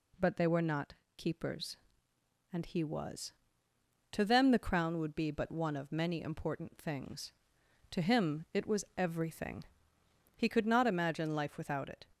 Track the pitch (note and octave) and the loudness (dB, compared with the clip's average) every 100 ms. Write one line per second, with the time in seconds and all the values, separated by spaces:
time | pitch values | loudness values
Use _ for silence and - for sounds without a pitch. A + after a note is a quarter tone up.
0 | _ - F3+ - E3+ E3+ E3 D3 - - | _ 0 0 2 2 2 2 0 -4 -12
1 | _ - E3+ D#3+ C#3 - - - _ _ | _ -6 -4 -2 -4 -6 -10 -14 _ _
2 | _ _ _ _ _ F3 D#3+ F3 D#3 D3+ | _ _ _ _ _ -6 -4 -4 -2 -4
3 | D3 - - _ _ _ _ _ _ _ | -8 -10 -12 _ _ _ _ _ _ _
4 | _ - G#3 B3 C4+ A#3 - F3 E3 E3 | _ -2 4 6 8 4 4 2 2 0
5 | D#3 D3+ D#3 D3 B2+ D#3+ D#3+ D3 C#3 D#3 | -2 -2 -2 -2 -4 -2 -2 -2 -4 -2
6 | E3+ E3 - D#3+ D#3+ D3 E3 - - C#3 | 0 -2 -4 -4 -4 -4 -8 -8 -6 -4
7 | - C#3+ - _ _ _ _ _ _ - | -6 -10 -12 _ _ _ _ _ _ -2
8 | E3+ B3 E3+ D3+ E3+ G3 G3 G#3 - - | 4 4 4 0 -2 -4 0 -2 -2 -2
9 | F3+ E3 E3 - - - - _ _ _ | -2 0 -4 -4 -8 -8 -12 _ _ _
10 | _ _ _ _ A3+ A#3 G#3+ A#3 B3 F3+ | _ _ _ _ 2 2 4 4 4 2
11 | E3+ D#3 D#3 D3+ D3 - D#3+ C#3+ C3+ - | 0 0 -2 0 -2 -6 -4 -4 -4 -12
12 | - _ | -18 _